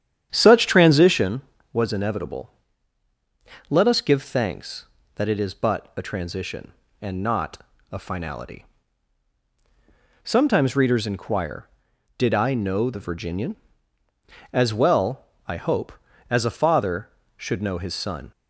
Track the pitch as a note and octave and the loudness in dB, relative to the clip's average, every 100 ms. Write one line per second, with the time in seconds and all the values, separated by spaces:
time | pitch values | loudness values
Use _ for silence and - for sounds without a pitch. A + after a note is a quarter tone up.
0 | _ _ _ - G3+ A3+ - F#3 E3 C#3+ | _ _ _ 4 8 8 6 6 6 8
1 | F3+ - F#2+ A#2+ - _ _ A#2 A2+ G#2 | 6 4 -2 -2 -10 _ _ -4 -2 -2
2 | G2+ G2+ E2 C2+ - _ _ _ _ _ | -4 -4 -8 -10 -12 _ _ _ _ _
3 | _ _ _ _ _ - _ D3 G#3+ A#3 | _ _ _ _ _ -20 _ 2 2 2
4 | - C#3 - C3 G#2 C2+ - - _ _ | 2 0 0 -2 -2 -4 -14 -18 _ _
5 | _ - G#2 G#2 G2+ - A2+ G2 - - | _ -6 -2 -2 -4 -2 -2 -2 -6 -12
6 | - G2+ F2 F#2+ F#2 - - _ _ _ | -8 -8 -6 -8 -8 -12 -14 _ _ _
7 | G#2 F#2 G#2+ G#2+ D#2 - _ _ _ G2 | -8 -6 -2 -2 -4 -12 _ _ _ -14
8 | - F#2 D#2+ C2 B1 - _ _ _ _ | -8 -8 -8 -10 -12 -16 _ _ _ _
9 | _ _ _ _ _ _ _ _ _ _ | _ _ _ _ _ _ _ _ _ _
10 | _ _ - A3+ D4 F#3+ C3+ C3+ C3 B2 | _ _ 0 2 4 2 2 2 2 2
11 | G#2+ G2 - G2+ D#2+ G1+ - _ _ _ | 0 -8 -4 -4 -4 -10 -16 _ _ _
12 | _ - A#2+ G#2 B2 B2+ G2 F#2+ B2 G#2+ | _ -2 0 2 0 0 -2 0 -2 -4
13 | F2+ E2+ E2+ F2+ C#3 A3 _ _ _ _ | -8 -8 -6 -4 -6 -8 _ _ _ _
14 | _ _ _ - - A#2+ B2 G#2+ D#3 C3 | _ _ _ -20 -6 0 0 2 2 2
15 | F#2+ C#3 _ _ - F2 - B2+ - - | 0 -4 _ _ -10 -8 -4 -4 -4 -16
16 | _ _ _ A#2+ A2+ - D#3 D#3 G2+ F2 | _ _ _ -2 -2 0 2 2 0 -4
17 | - _ _ _ - G#2 G2+ F2+ F#2 - | -8 _ _ _ -6 -4 -2 -4 -6 -6
18 | G#2 D2+ A#1+ _ | -8 -8 -12 _